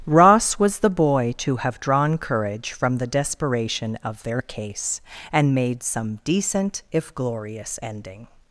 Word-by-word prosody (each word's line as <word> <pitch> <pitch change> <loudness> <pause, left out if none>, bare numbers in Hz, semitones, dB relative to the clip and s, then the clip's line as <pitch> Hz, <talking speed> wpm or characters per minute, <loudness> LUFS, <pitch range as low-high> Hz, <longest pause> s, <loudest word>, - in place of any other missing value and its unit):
Ross 185 +8 +8
was 205 -1 +2
the 215 - +4
boy 140 - +2
to 135 -3 -1
have 125 0 -4
drawn 145 +4 +2
courage 110 -5 -3
from 125 0 -1
the 125 - -3
desperation 120 -4 -2
of 110 -2 -8
their 115 +2 -3
case, 105 -5 -5 0.3
and 145 -2 +4
made 125 -2 -1
some 110 -2 -3
decent 195 +4 0
if 160 0 -2
glorious 110 -4 -6
ending. 105 -1 -12
125 Hz, 150 wpm, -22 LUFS, 110-150 Hz, 0.3 s, Ross